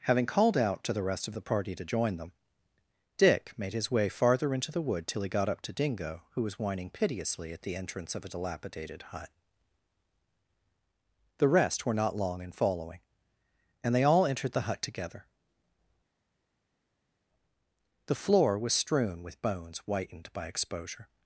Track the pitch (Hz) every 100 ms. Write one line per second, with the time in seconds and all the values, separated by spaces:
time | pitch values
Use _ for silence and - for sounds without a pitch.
0 | - 123 120 - 226 170 107 90 - 104
1 | 95 95 - 107 - 107 98 90 87 113
2 | 113 87 82 _ _ _ _ _ _ _
3 | _ - 190 107 - - 95 113 - 120
4 | 101 - 123 127 147 135 - 170 147 90
5 | 80 107 98 101 98 - - 95 147 113
6 | 80 80 _ - 110 - 104 95 92 -
7 | 185 107 82 - 82 82 101 90 92 95
8 | 82 87 92 90 90 80 - 80 80 80
9 | - 82 80 _ _ _ _ _ _ _
10 | _ _ _ _ _ _ _ _ _ _
11 | _ _ _ _ 143 175 123 - 123 110
12 | 110 104 92 90 90 - 104 87 82 82
13 | _ _ _ _ _ _ _ _ 120 123
14 | 139 170 160 131 127 131 98 104 - -
15 | 87 - - _ _ _ _ _ _ _
16 | _ _ _ _ _ _ _ _ _ _
17 | _ _ _ _ _ _ _ _ _ _
18 | - 139 - 202 131 101 117 - - 151
19 | 110 85 87 - 117 95 85 85 - 101
20 | 92 85 82 98 82 - - 87 82 -
21 | - _